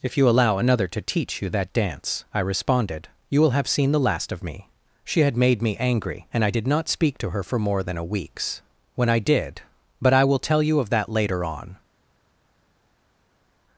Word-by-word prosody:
"If 130 - -5
you 135 -2 +5
allow 120 -4 +4
another 120 -2 +2
to - - -6
teach - - -3
you - - -3
that - - -3
dance," - - -2
I 105 - 0
responded, 95 - -1 0.2
"you 145 +1 +3
will 155 -2 +5
have 140 +2 0
seen 140 -1 +2
the 150 - +3
last 130 - -1
of - - -7
me." - - -10 0.3
She 160 - +1
had 140 -4 +3
made 125 -2 +3
me 110 -3 0
angry, 115 -9 -2
and 115 -2 +2
I 105 - +1
did 115 +2 -2
not 150 +4 0
speak 150 -5 0
to - - -4
her 100 -2 -4
for 120 +6 -3
more 100 -2 -1
than 90 -1 -6
a 85 - -5
weeks. 90 -1 -5 0.3
When 125 -1 +1
I 115 0 +4
did 105 - 0 0.4
but 130 0 +5
I 135 +1 +7
will 135 0 +3
tell 155 +3 +1
you 155 0 +2
of 125 -7 -2
that 110 -3 +1
later 105 -5 -1
on. 80 -6 -8
120 Hz, 210 wpm, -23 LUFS, 100-135 Hz, 0.4 s, I